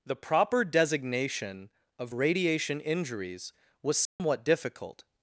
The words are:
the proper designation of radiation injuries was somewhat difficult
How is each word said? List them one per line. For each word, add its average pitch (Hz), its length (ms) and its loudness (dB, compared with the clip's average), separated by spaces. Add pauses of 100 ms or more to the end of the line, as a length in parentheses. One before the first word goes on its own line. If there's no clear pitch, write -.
the 131 100 -4
proper 208 480 2
designation 131 1040 0 (300)
of 123 160 -6
radiation 156 680 0
injuries 120 680 -4 (300)
was 147 160 0
somewhat 139 480 -2
difficult 135 580 -2 (200)